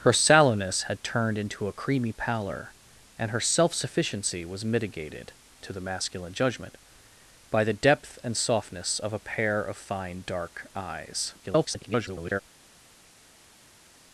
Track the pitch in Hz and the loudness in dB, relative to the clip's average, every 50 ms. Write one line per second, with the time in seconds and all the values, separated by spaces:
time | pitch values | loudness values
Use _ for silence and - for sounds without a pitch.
0 | - 127 117 - - - 151 156 151 131 110 101 98 92 - - - - 107 - | 8 6 6 6 8 8 10 10 10 8 6 4 0 -2 -2 -4 -2 -2 -4 -4
1 | - - - 120 113 113 107 104 104 107 - - - 98 - - - - 139 135 | -4 -4 0 0 2 2 0 0 -2 -4 -4 -4 -4 -4 -4 -4 -2 0 0 2
2 | 120 113 107 - - - 117 113 101 95 - 67 69 - - - - - - - | 0 -2 -4 -4 -4 -2 -2 -2 -2 -4 -6 -8 -10 -12 -16 -20 -20 -20 -20 -20
3 | - - - - 113 110 110 117 - - - - 165 165 - - - 131 - - | -20 -20 -6 -4 -4 -2 0 0 0 2 4 4 4 4 4 -2 -6 0 0 0
4 | 123 - - 101 98 - - 90 85 85 95 98 110 110 113 117 110 95 - 82 | 0 0 -4 -4 -4 -4 -4 -4 -6 -8 -8 -4 -2 0 0 0 0 -2 -6 -8
5 | 78 73 65 62 60 - - - - - - - - - 95 95 92 95 92 90 | -8 -8 -10 -12 -14 -14 -18 -20 -20 -20 -20 -18 -12 -10 -8 -6 -4 -4 -4 -4
6 | - - - 95 90 85 95 - 127 131 107 - 87 92 - - - - - - | -4 -6 -6 -8 -10 -8 -2 0 0 0 0 -2 -12 -14 -16 -20 -20 -20 -20 -20
7 | - - - - - - - - - - - 110 110 110 107 104 - 139 147 - | -20 -20 -20 -20 -20 -20 -20 -20 -8 0 2 2 2 2 0 4 6 4 4 4
8 | - - - - - 123 110 - - - 120 107 - - - 87 90 - - - | 0 -18 -18 -8 -6 -4 -2 -2 2 2 2 2 0 -4 -12 -8 -4 -4 -4 -2
9 | - 104 110 101 - - - - 113 107 104 104 101 101 110 - - - 101 95 | -2 -4 -4 -6 -6 -6 -2 0 0 2 0 0 -2 -4 -8 -10 -8 -6 -6 -6
10 | 95 90 87 92 92 - 95 90 85 85 - - - - - 95 95 87 80 80 | -4 -6 -8 -10 -6 -6 -4 -4 -4 -6 -10 -16 -16 -10 -10 -8 -6 -6 -8 -8
11 | 71 - - - - - - - - 98 92 160 156 - - 101 - - 101 120 | -10 -8 -6 -6 -6 -6 -8 -10 -8 0 0 2 2 0 -6 -8 -6 -2 -2 -2
12 | 101 92 95 87 85 92 98 98 - - - - - - - - - - - - | -2 -4 -8 -8 -4 -4 -4 -4 -4 -8 -20 -20 -20 -20 -20 -20 -20 -20 -20 -20
13 | - - - - - - - - - - - - - - - - - - - - | -20 -20 -20 -20 -20 -20 -20 -20 -20 -20 -20 -20 -20 -20 -20 -20 -20 -20 -20 -20
14 | - - | -20 -20